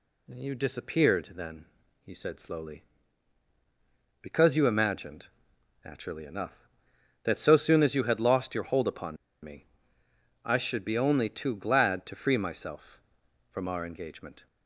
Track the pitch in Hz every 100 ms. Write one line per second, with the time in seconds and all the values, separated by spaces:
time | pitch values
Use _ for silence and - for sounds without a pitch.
0 | _ _ - 127 135 131 135 - - 160
1 | 143 92 - 90 82 80 78 _ _ _
2 | - 90 92 82 - 85 80 78 _ _
3 | _ _ _ _ _ _ _ _ _ _
4 | _ _ - - 165 143 135 107 107 92
5 | 76 76 - _ _ _ _ _ - 76
6 | - 78 76 90 90 - _ _ _ _
7 | _ _ - 107 - 156 - 156 147 139
8 | 113 107 120 131 - 117 95 135 113 -
9 | 85 78 _ _ 76 71 _ _ _ _
10 | _ _ _ _ - 123 - 117 95 110
11 | 139 147 110 - 139 107 104 131 110 92
12 | - - - 127 95 80 85 76 - -
13 | _ _ _ _ _ 104 90 90 85 85
14 | 80 - 73 - _ _